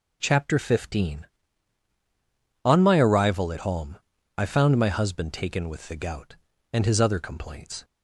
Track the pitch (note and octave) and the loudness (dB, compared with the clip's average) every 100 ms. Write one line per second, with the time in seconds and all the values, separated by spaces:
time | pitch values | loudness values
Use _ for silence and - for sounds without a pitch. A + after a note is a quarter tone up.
0 | _ _ - C#3+ - D3 - A#2+ - A2 | _ _ 0 0 2 -4 0 -2 0 -2
1 | F2 D2 - _ _ _ _ _ _ _ | -2 -6 -16 _ _ _ _ _ _ _
2 | _ _ _ _ _ _ B2 D#3 F#3 F3 | _ _ _ _ _ _ 4 6 6 6
3 | A#2 G#2 G2+ F#2+ F2 E2 G2+ F2 D2+ F2 | 6 4 2 0 -4 -4 -4 -4 -8 -14
4 | _ _ _ - G2+ C#3+ C#3+ B2+ A2 F#2 | _ _ _ -8 -2 2 2 4 2 0
5 | G#2+ F2+ D#2+ - F#2 F#2 E2 D2+ - D#2 | -4 -4 -8 -6 -6 -6 -8 -10 -12 -10
6 | E2 D2+ - - _ _ _ A#2 G#2+ G#2+ | -10 -10 -14 -20 _ _ _ -2 0 2
7 | A2+ F#2+ - D#2 - C#2+ - - _ _ | 2 0 -6 -12 -12 -14 -16 -18 _ _